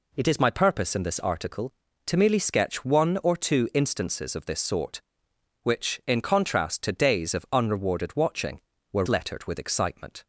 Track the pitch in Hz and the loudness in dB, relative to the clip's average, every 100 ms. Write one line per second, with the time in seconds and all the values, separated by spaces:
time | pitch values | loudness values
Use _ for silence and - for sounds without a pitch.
0 | _ - 135 147 123 - 196 - 90 95 | _ -2 0 4 2 4 2 2 -2 -2
1 | 87 - 98 82 90 - 123 _ _ _ | -2 -2 -2 -2 -4 -6 -8 _ _ _
2 | - 170 214 214 - - 98 - 127 147 | -2 2 4 4 2 0 0 -2 2 4
3 | 160 190 175 170 - 143 117 139 143 - | 4 2 0 0 2 2 2 2 0 -2
4 | 90 - 67 - - 82 - 90 69 - | -4 -4 -6 -6 -6 -4 -2 -2 -2 -8
5 | _ _ _ _ _ _ 120 117 - - | _ _ _ _ _ _ -2 -2 -4 -6
6 | - 117 - 196 196 104 78 - - 95 | -2 -2 2 2 2 0 0 -4 -6 0
7 | 143 101 82 90 - 131 113 104 95 87 | 2 2 -2 -4 0 0 2 0 0 -2
8 | 87 - 160 - - - _ _ _ 101 | -2 0 -2 -2 -6 -8 _ _ _ -2
9 | 90 101 - - - 82 - - 90 - | 2 0 -2 -10 -8 -8 -4 -2 -2 -4
10 | - - | -16 -16